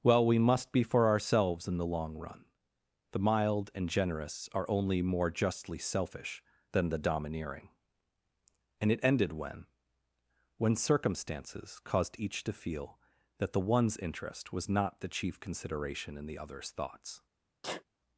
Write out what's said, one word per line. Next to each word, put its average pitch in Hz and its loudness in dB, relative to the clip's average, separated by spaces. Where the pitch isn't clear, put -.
Well, 120 8
we 117 6
must 120 4
be 127 4
for 117 4
ourselves 104 2
in 92 -2
the 87 0
long 80 -4
run; - -14
the - -4
mild 107 2
and 92 -2
generous 82 -2
are 95 -2
only 95 2
more 90 2
justly 87 -2
selfish - -6
than 90 2
the 78 0
domineering; 76 -4
and 107 2
it 120 2
ended 127 4
when 71 -8
when 110 4
circumstances - -2
caused - 0
each - -6
to 104 -2
feel 73 -8
that - -2
the 101 4
one's 110 2
interest - -8
was 90 -4
not 98 0
the 95 -6
chief 87 -6
consideration 73 -8
in 73 -10
the 76 -10
other's 71 -12
thoughts. - -10